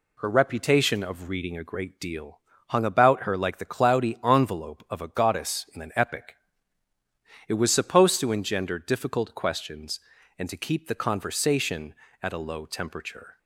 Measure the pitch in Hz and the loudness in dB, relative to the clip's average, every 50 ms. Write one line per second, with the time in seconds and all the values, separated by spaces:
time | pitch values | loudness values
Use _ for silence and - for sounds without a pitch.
0 | _ _ _ _ - 104 104 127 135 - - 113 - - 143 143 135 - 117 104 | _ _ _ _ -4 2 4 4 4 4 -2 -4 2 4 4 4 4 2 0 -2
1 | 98 90 92 87 90 87 95 92 87 90 85 85 80 - - 90 95 92 _ _ | -2 -6 -8 -8 -6 -4 -4 -4 -4 -4 -6 -8 -10 -8 -6 -6 -6 -8 _ _
2 | - 87 82 78 73 73 - _ _ _ _ _ _ _ - 117 113 107 92 120 | -8 -8 -8 -8 -10 -12 -18 _ _ _ _ _ _ _ -2 0 0 2 6 8
3 | 123 131 135 - - - 95 92 95 92 - - - _ - - 127 120 127 127 | 8 8 6 4 0 -4 -2 0 0 -2 -2 -6 -12 _ 0 2 4 4 4 4
4 | 127 113 113 - - 127 131 135 131 110 101 82 78 76 76 _ - _ 110 87 | 2 -2 -4 -2 4 4 6 6 4 2 -2 -8 -8 -12 -14 _ -12 _ -10 -10
5 | 82 78 _ - 113 113 107 85 80 - - - - _ _ 90 80 80 - 117 | -10 -6 _ 2 2 2 2 0 -4 -6 -6 -6 -8 _ _ -14 -14 -6 -2 -2
6 | 120 - - - - - _ _ _ _ _ _ _ _ _ _ _ _ _ _ | -2 -2 -2 -14 -14 -20 _ _ _ _ _ _ _ _ _ _ _ _ _ _
7 | _ _ _ _ _ _ - - - - 110 107 120 117 - - 123 - - 180 | _ _ _ _ _ _ -20 -20 -6 -4 0 2 2 2 2 0 0 4 6 6
8 | 185 180 - - 143 120 110 104 95 - 107 95 95 90 90 85 - - 131 - | 6 6 4 0 0 -2 -2 -2 -2 -4 -4 -4 -2 -4 -6 -8 -2 -2 -2 -2
9 | - 120 - 123 113 - _ - - 90 80 - - - 78 76 78 78 - - | -2 -4 -4 -4 -4 -4 _ -4 -4 -2 -2 -4 -10 -12 -14 -14 -10 -10 -10 -12
10 | _ _ _ _ _ _ _ - 92 87 - 90 - - 156 160 _ - - - | _ _ _ _ _ _ _ -8 -8 -8 -8 -10 -4 -4 -4 -4 _ -6 -6 -4
11 | - 120 107 98 - 85 - - - 151 143 135 - - 90 78 78 76 - _ | -2 -2 -2 -2 -4 -6 -4 0 0 2 2 2 0 -4 -4 -6 -8 -12 -16 _
12 | - _ _ _ - 92 87 82 80 78 80 78 78 - - - 90 80 - 78 | -20 _ _ _ -8 -6 -6 -6 -6 -6 -8 -8 -10 -12 -8 -8 -8 -8 -8 -12
13 | - - - - - - - _ _ | -14 -12 -16 -16 -20 -20 -20 _ _